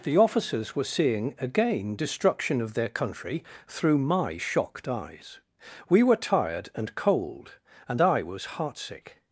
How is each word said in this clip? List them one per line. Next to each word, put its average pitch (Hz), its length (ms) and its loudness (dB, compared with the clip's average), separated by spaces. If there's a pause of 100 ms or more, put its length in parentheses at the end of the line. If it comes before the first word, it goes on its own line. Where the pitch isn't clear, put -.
The 147 140 2
officers 147 580 2
were 139 80 0
seeing 123 540 0
again 127 580 0
destruction - 680 0
of 110 120 -4
their 117 140 0
country 117 560 -6 (240)
through 151 300 2
my 135 400 0
shocked - 500 -4
eyes. 85 520 -8 (500)
We 214 140 8
were 247 120 6
tired 95 580 0
and 110 220 -6
cold, 80 600 -2 (300)
and 123 160 -2
I 160 220 4
was 92 240 -10 (120)
heartsick. - 600 -10 (140)